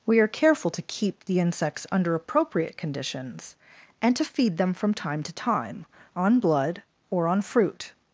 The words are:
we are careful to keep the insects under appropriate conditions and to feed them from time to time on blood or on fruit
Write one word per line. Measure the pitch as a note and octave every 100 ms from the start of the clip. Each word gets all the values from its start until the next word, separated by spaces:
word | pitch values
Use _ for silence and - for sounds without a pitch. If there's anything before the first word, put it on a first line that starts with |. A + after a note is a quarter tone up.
we | - A3+
are | A3
careful | - D#4 D4+ E3+
to | -
keep | - - G3+ -
the | - F3+
insects | F3 - D#3 - -
under | F#3+ E3+
appropriate | E3 - G3+ A3+ E3 D#3+
conditions | - D#3+ C#3 C3 C3+ B2+ D#3+ - - _ - - _
and | A#3
to | B3
feed | D#4 - A#3 D#3+
them | F#3
from | F3+ G#3
time | G#3+ D#3+ D3+
to | D3+
time | - A#3+ F#3 A2 - D#3+ _ - F3
on | F#3+ B3
blood | G3+ D3 C#3 F3 _ _ _
or | F3+ E3
on | F#3+
fruit | G3+ B3 F#3+ - - _ _